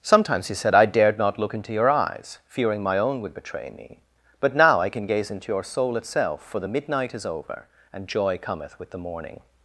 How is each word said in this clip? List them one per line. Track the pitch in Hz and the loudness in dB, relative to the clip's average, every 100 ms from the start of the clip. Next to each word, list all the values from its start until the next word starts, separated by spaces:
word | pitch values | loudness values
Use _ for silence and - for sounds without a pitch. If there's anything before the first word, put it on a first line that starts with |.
"Sometimes," | - 214 208 98 - | 6 4 6 -2 -2
he | |
said, | 104 110 | -2 6
"I | 98 | 8
dared | 110 113 107 107 | 8 6 4 4
not | 101 104 | -2 0
look | 107 | -4
into | 110 101 | -6 -6
your | 107 123 | 0 2
eyes, | 147 95 - - - _ | 2 0 -6 -16 -20 _
fearing | - 117 104 | -2 -2 0
my | 98 95 | 0 0
own | 120 135 | 0 -2
would | 98 | -8
betray | - - 69 65 | -12 -12 -10 -12
me; | - - - _ _ _ _ | -14 -20 -20 _ _ _ _
but | 139 | 0
now | 139 160 101 | 6 6 6
I | 95 | 0
can | 117 101 | -2 -2
gaze | 107 104 | -2 -2
into | 101 - | -8 -4
your | 98 | -4
soul | 95 - 127 113 | -2 -2 -2 -2
itself, | - 156 95 73 | -4 -2 -2 -4
for | - 107 | -6 -6
the | 95 | -4
midnight | 127 143 139 127 | -6 -2 -4 -4
is | 113 98 | -6 -8
over | 80 - - - _ _ | -8 -8 -14 -14 _ _
and | 98 92 | -14 -4
joy | 110 98 90 | 0 0 -2
cometh | - 87 73 - | -6 -8 -8 -14
with | 90 | -14
the | 90 | -10
morning." | 87 85 80 - _ _ | -10 -10 -12 -16 _ _